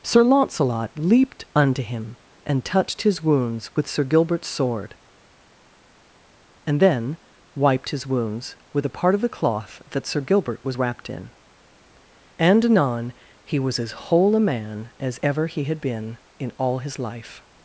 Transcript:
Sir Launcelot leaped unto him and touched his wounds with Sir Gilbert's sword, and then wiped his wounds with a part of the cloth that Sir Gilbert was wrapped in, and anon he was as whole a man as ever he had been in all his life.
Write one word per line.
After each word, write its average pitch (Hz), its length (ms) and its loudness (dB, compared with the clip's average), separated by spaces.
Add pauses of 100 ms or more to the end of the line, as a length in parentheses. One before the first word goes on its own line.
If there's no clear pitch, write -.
Sir 233 200 6
Launcelot 143 720 2
leaped 214 480 2 (100)
unto 139 280 2
him 113 340 -8 (280)
and 135 200 0
touched - 380 -2
his 180 180 2
wounds 127 540 0
with 143 120 0
Sir - 160 -4
Gilbert's 160 440 2
sword, 117 480 -4 (1700)
and 147 140 0
then 143 360 2 (400)
wiped 135 340 2
his 135 160 -8
wounds 120 500 -4 (180)
with 143 100 0
a 147 60 -4
part 180 240 0
of 208 80 -2
the 233 80 -2
cloth 110 600 -4
that 135 160 -6
Sir - 140 -4
Gilbert 135 420 0
was 127 160 -6
wrapped 123 340 -4
in, 107 220 -10 (1080)
and 202 260 6
anon 127 480 2 (320)
he 147 140 -2
was 131 200 -2
as 117 300 -8
whole 190 300 4
a 220 80 2
man 110 440 -4 (120)
as 127 220 -4
ever 147 240 0
he 151 160 -4
had 151 160 -4
been 113 380 -6 (200)
in 123 200 -6
all 131 200 -2
his 135 220 -8
life. 117 420 -10 (240)